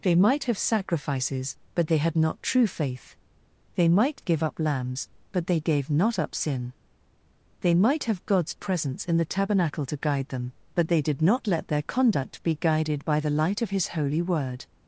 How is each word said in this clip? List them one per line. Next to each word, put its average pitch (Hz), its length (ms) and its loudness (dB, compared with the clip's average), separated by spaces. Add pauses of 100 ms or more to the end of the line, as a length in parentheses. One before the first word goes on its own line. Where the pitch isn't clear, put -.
They 175 120 4
might 220 300 4
have 233 120 0
sacrifices 139 1000 -4 (180)
but 165 120 2
they 160 120 2
had 156 180 0
not 160 240 0
true 247 260 2
faith; 131 500 -6 (580)
they 170 120 4
might 208 380 2
give 160 160 0
up 156 180 -4
lambs, 131 480 -2 (240)
but 175 140 -2
they 175 140 0
gave 147 320 0
not 180 260 2
up - 160 -2
sin; 127 400 -4 (880)
they 175 120 4
might 233 300 2
have 208 220 -4
God's 185 280 0
presence - 520 -4
in 170 100 2
the 165 140 0
tabernacle 185 560 0
to 147 100 -4
guide 139 320 -2
them, 123 240 -6 (220)
but 165 140 2
they 165 120 4
did 147 220 0
not 214 240 2
let 180 220 -2
their 151 140 0
conduct 196 600 0
be 160 140 0
guided 156 500 0
by 151 140 2
the 147 160 0
light 175 260 0
of 202 80 -4
His 196 180 -2
holy 151 320 0
Word." 143 460 -4 (220)